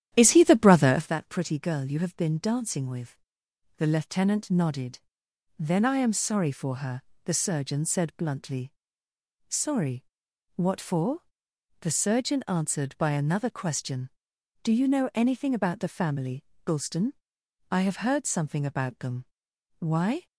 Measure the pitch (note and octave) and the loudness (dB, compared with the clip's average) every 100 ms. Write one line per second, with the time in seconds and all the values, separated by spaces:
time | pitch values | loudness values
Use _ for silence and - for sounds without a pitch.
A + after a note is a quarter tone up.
0 | _ - A#3 E4 E4+ B3 G#3 E3+ C3+ C#3+ | _ 6 8 8 8 8 10 8 6 4
1 | - D#3 - - E3 D3 F3 D3+ C3+ D3 | -2 -6 -4 -6 -4 -4 -2 -4 -4 -4
2 | F3+ - E3 D#3+ A3 A#3+ A3+ D3 C3 B2 | -4 -2 -2 0 -2 -2 -4 -6 -6 -8
3 | A#2+ _ _ _ _ _ _ _ D#3 D#3 | -12 _ _ _ _ _ _ _ 0 0
4 | - F#3+ F#3+ G#3 - F3 E3 C#3 B2+ - | -2 0 0 0 0 0 2 -2 -8 -12
5 | _ _ _ _ _ - D3+ F#3 A#3+ C4+ | _ _ _ _ _ -10 -2 2 2 2
6 | B3 G#3 - G#3 D#3+ - C#3 B2+ C3+ B2+ | 0 0 -2 0 -2 -2 -6 -6 -8 -10
7 | _ - - D#3+ - D#3 C#3 C#3+ D#3+ - | _ -14 -6 -4 -2 -4 -4 -4 -2 -2
8 | E3 - E3 C3+ - C3 B2+ _ _ _ | -4 -4 -6 -6 -6 -8 -8 _ _ _
9 | _ _ _ _ _ - D#4 C#4 C#3+ B2 | _ _ _ _ _ -6 -2 -2 -2 -4
10 | _ _ _ _ _ - F3+ F#3+ - E3+ | _ _ _ _ _ -4 -2 -4 -4 -2
11 | F3+ D#4 _ _ _ _ _ _ E3 - | -2 -4 _ _ _ _ _ _ -4 -2
12 | G3+ A#3 B3 C#4+ - F3 D#3+ - C#3 - | 0 0 0 -4 -2 -2 -2 -4 -6 -2
13 | D#3 D3 D3 F#3+ A#3+ - E3+ C#3 - C3 | -2 0 0 0 -4 -4 -6 -6 -6 -8
14 | C3 _ _ _ _ _ - A3+ C4+ C4+ | -10 _ _ _ _ _ -2 2 2 0
15 | C4 - A#3+ C4 C#4+ A#3+ F#3 - E3 - | 0 0 0 0 -2 0 -2 -2 -6 -2
16 | E3 C#3+ B2+ C3 _ - - D3+ - E3 | -2 -2 -6 -8 _ -10 -4 -4 -2 -2
17 | A#3 - _ _ _ _ _ F#3 F#3+ F#3 | -4 -4 _ _ _ _ _ -2 0 -2
18 | G#3+ C#4+ - - D3+ D3+ C#3+ C#3 C3 - | -2 -2 -2 -4 -4 -4 -4 -4 -6 -6
19 | C3 B2 - _ _ _ _ _ E3 D#3+ | -8 -8 -12 _ _ _ _ _ -2 0
20 | F#3 D#4 _ | 0 -4 _